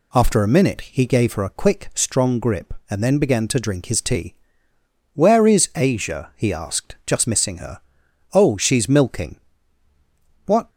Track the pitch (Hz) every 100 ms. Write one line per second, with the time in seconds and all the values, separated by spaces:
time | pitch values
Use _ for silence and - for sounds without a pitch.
0 | _ 123 117 113 101 151 160 - - -
1 | 127 127 120 - 95 - 208 202 - -
2 | - 135 127 123 120 95 - - _ 101
3 | 120 147 143 120 110 131 110 90 - 113
4 | - 117 - _ _ _ _ _ _ _
5 | _ 143 175 226 220 202 - 165 135 113
6 | - 76 - _ 110 80 78 - _ -
7 | - 127 - 107 - 87 64 - _ _
8 | _ _ _ 190 190 101 - 127 110 143
9 | 127 - 85 98 _ _ _ _ _ _
10 | _ _ _ _ - 220 -